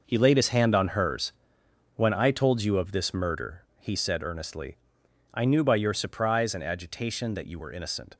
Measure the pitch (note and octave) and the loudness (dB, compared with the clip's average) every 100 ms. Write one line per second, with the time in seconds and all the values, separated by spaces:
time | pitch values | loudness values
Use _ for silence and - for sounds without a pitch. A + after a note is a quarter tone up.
0 | _ A2+ B2+ C3+ - B2 A#2 G#2 F#2+ G#2 | _ 4 6 6 4 4 4 4 2 0
1 | F2 B1+ - _ _ _ _ _ _ - | -2 -2 -8 _ _ _ _ _ _ 0
2 | A2 G2 B2+ C3+ C3+ A#2+ G#2 G2 F2+ G2 | 2 4 2 4 2 2 2 0 0 -4
3 | - F#2+ F2+ D#2 A1 E2+ _ _ - G2 | -2 -2 -2 -4 -8 -12 _ _ -6 -4
4 | - E2 D#2 E2 D#2 D#2+ C#2+ - _ _ | -2 -4 -4 -8 -10 -10 -12 -14 _ _
5 | _ _ _ - A#2+ D3+ C#3 G#2+ G#2 G2+ | _ _ _ -2 2 2 4 2 2 -2
6 | - - A2 A2+ A2+ F#2 D2 F2 F2 - | -6 -2 0 0 0 -4 -6 -6 -8 -8
7 | A#2 - A#2 G2 - E2 D2+ F2 E2 - | -6 -4 -6 -6 -8 -12 -10 -10 -8 -8
8 | G#1 | -10